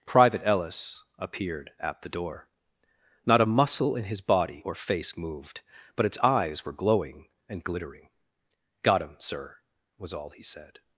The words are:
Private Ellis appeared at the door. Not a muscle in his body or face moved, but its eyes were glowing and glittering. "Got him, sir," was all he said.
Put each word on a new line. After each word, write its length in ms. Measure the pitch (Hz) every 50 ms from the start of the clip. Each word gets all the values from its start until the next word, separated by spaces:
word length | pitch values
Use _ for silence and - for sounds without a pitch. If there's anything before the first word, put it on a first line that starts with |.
| _
Private 360 | - - 139 123 123 101 92 -
Ellis 600 | 104 104 95 85 82 - - - - - - _ _ _
appeared 540 | _ 92 92 - - 98 90 82 76 71 - _ _
at 220 | 82 78 73 _
the 80 | - 90
door. 380 | 87 87 87 85 71 - - _ _ _ _ _ _ _ _ _ _ _ _ _ _ _ _
Not 160 | - 117 117
a 40 | 113
muscle 500 | 107 110 123 143 143 - - - 147 123
in 100 | 120 104
his 160 | 98 110 95
body 420 | - - 101 92 85 78 73 71 -
or 120 | 92 82
face 420 | - - - 101 85 76 - -
moved, 440 | - 85 82 78 71 69 - - - _ _ - - - _ _
but 100 | - 110
its 120 | 101 - -
eyes 460 | - 127 135 117 90 80 76 - -
were 80 | - 71
glowing 540 | - 92 104 113 101 80 67 - 71 - _ _ _ _ _
and 140 | 107 87 -
glittering. 460 | - 85 87 85 71 - - _ _ _ _ _ _ _ _ _ _ _ _ _ _ _ _ -
"Got 180 | 117 98 90
him, 160 | 80 76 76 _
sir," 380 | - - - 71 69 69 - _ _ _ _ _ _ _ _
was 160 | _ 101 82 90
all 160 | 76 73 73
he 120 | - - -
said. 360 | - - 78 76 76 _ - _ _ _